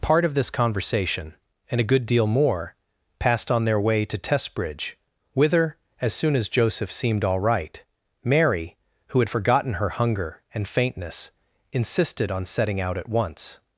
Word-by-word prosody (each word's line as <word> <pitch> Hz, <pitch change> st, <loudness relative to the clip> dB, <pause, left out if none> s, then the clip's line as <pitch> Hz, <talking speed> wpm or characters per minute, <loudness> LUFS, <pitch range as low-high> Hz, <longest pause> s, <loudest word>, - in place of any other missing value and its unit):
Part 160 Hz, +2 st, +4 dB
of 165 Hz, -, -1 dB
this 140 Hz, -3 st, +2 dB
conversation, 95 Hz, -7 st, -1 dB, 0.3 s
and 120 Hz, -, -1 dB
a 120 Hz, -, +3 dB
good 130 Hz, +2 st, +2 dB
deal 115 Hz, -1 st, +3 dB
more, 135 Hz, +7 st, +1 dB, 0.4 s
passed 120 Hz, +1 st, +1 dB
on 115 Hz, -2 st, +2 dB
their 110 Hz, -2 st, +2 dB
way 110 Hz, +1 st, +2 dB
to 105 Hz, +1 st, -4 dB
Testbridge, 75 Hz, -5 st, -2 dB, 0.4 s
whither, 155 Hz, +2 st, +3 dB, 0.2 s
as 120 Hz, -4 st, +2 dB
soon 155 Hz, -3 st, +3 dB
as 115 Hz, -6 st, +1 dB
Joseph 110 Hz, -5 st, +1 dB
seemed 110 Hz, +1 st, +1 dB
all 95 Hz, -1 st, +1 dB
right, 105 Hz, -6 st, -1 dB, 0.4 s
Mary, 120 Hz, -, +2 dB, 0.3 s
who 130 Hz, -, +1 dB
had 115 Hz, -4 st, +2 dB
forgotten 110 Hz, -1 st, +1 dB
her -, -, -1 dB
hunger 110 Hz, -9 st, -3 dB
and 105 Hz, -3 st, -4 dB
faintness, 95 Hz, -, -2 dB, 0.4 s
insisted 125 Hz, -, +2 dB
on 95 Hz, 0 st, -4 dB
setting 105 Hz, +1 st, +2 dB
out 90 Hz, 0 st, -3 dB
at -, -, -8 dB
once. 110 Hz, -8 st, -2 dB
115 Hz, 160 wpm, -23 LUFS, 95-125 Hz, 0.4 s, Part